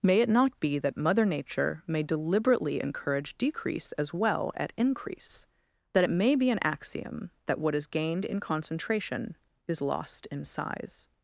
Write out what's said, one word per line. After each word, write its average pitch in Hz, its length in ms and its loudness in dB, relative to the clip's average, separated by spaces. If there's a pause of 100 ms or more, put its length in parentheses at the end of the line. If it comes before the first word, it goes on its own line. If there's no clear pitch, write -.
May 190 180 6
it 240 80 2
not 247 300 4
be 143 200 0
that 139 180 0
Mother 190 280 4
Nature 151 600 -2
may 160 160 0
deliberately 160 800 2
encourage 143 560 -2
decrease - 560 -2
as 147 200 -4
well 190 420 0
at - 200 -4
increase - 720 -4 (480)
that 185 100 6
it 185 60 4
may 208 280 4
be 254 140 4
an 226 120 2
axiom - 680 -4 (160)
that - 120 0
what 156 160 0
is 147 100 -2
gained 165 380 -2
in - 160 -4
concentration 160 960 -4 (320)
is 165 140 -2
lost - 460 -4
in 143 180 -8
size? - 640 -8 (140)